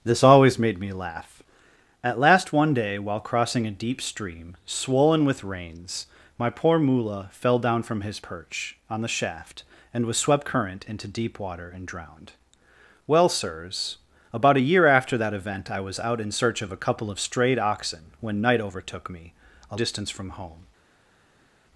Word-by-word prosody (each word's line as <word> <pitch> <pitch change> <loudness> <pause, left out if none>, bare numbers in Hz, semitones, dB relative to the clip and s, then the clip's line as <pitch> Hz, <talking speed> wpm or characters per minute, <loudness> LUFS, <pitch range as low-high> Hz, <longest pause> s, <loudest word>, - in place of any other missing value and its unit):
This 120 +2 +1
always 130 -1 +10
made 115 -5 0
me 100 0 -8
laugh. 95 -1 -11 0.6
"At 120 -1 -1
last, 185 +9 +6
one 150 0 +3
day, 105 -6 -2
while 105 +1 -5
crossing 120 0 -1
a 100 -3 -10
deep 120 +3 -5
stream, 85 -3 -9
swollen 145 +9 +3
with 135 -3 -1
rains, 90 -2 -9 0.3
my 120 0 0
poor 165 +6 +2
Mula 110 -9 -1
fell 125 0 +2
down 115 -1 0
from 115 -3 -6
his 105 0 -8
perch - - -9
on 110 0 -6
the 115 - -5
shaft - - -5 0.3
and 120 0 -2
was 115 0 -3
swept 145 -1 +2
current 100 -9 -4
into 110 +1 -10
deep 115 +3 -7
water 90 -4 -10
and 90 0 -15
drowned. - - -15 0.7
Well, 165 +5 +6
sirs, 90 - -4 0.4
about 140 0 +5
a 130 0 +3
year 175 -2 +7
after 130 -1 +5
that 110 -2 -2
event 100 -1 -8
I 95 - -5
was 95 -1 -8
out 115 0 -3
in 105 -1 -7
search 115 0 0
of 105 -5 -9
a 95 - -12
couple 120 -3 -3
of 100 -2 -7
strayed 125 -1 +1
oxen 85 -7 -3
when 105 -3 -5
night 120 0 +4
overtook 100 -3 -10
me 85 -2 -17 0.4
a - - -11
distance 105 -4 -3
from 95 -3 -11
home. 90 -2 -16
110 Hz, 175 wpm, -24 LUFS, 95-125 Hz, 0.7 s, always